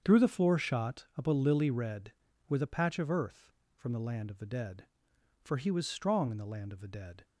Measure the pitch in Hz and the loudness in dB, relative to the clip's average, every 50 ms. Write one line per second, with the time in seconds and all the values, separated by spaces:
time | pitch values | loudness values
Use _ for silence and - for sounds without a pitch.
0 | _ - 208 233 254 226 - - 180 175 175 156 - - 139 120 113 117 131 - | _ 8 8 8 8 4 4 2 4 4 4 2 2 -2 -2 -2 -2 -4 -6 -10
1 | - _ _ - 135 156 151 139 135 143 147 147 151 147 123 120 120 110 107 101 | -18 _ _ -4 0 2 2 4 4 4 4 4 2 2 0 0 -2 -4 -6 -8
2 | 98 107 _ _ _ _ _ _ _ _ 147 135 147 - - - 170 170 - - | -12 -16 _ _ _ _ _ _ _ _ -2 -2 -2 -2 -2 0 0 0 0 -2
3 | 160 143 170 175 123 98 - - - _ _ _ _ _ _ _ - 120 120 113 | -2 -2 0 -2 -2 -4 -8 -18 -20 _ _ _ _ _ _ _ -6 -4 -4 -2
4 | 113 117 120 113 107 104 101 - 107 101 127 127 117 101 92 92 - _ _ _ | -4 -4 -4 -6 -6 -8 -10 -12 -10 -8 -6 -6 -6 -8 -10 -14 -18 _ _ _
5 | _ _ _ _ _ _ _ _ _ - 151 127 139 202 185 175 165 - - - | _ _ _ _ _ _ _ _ _ -4 -4 -2 0 0 -2 -2 -2 -4 -8 -4
6 | - 190 214 208 156 120 110 104 104 104 107 107 101 101 98 92 101 98 98 104 | 0 0 2 2 0 0 -2 -6 -6 -8 -8 -8 -8 -10 -10 -10 -12 -12 -10 -10
7 | 95 90 85 - - _ _ _ | -12 -12 -14 -18 -20 _ _ _